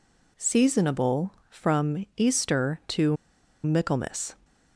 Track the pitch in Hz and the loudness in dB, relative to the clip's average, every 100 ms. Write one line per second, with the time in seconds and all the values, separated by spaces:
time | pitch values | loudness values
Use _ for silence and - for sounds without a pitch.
0 | _ _ _ _ - 233 262 240 160 139 | _ _ _ _ 0 2 2 2 0 0
1 | 127 131 185 - _ - 165 151 147 147 | 0 0 -2 -8 _ -4 0 2 0 -4
2 | 196 - 233 254 - 139 131 156 - - | -8 0 0 0 0 0 0 -4 -6 0
3 | 151 151 _ _ _ _ 151 160 165 135 | 0 0 _ _ _ _ -2 0 0 -2
4 | 90 - - - _ _ _ | -2 -8 -12 -14 _ _ _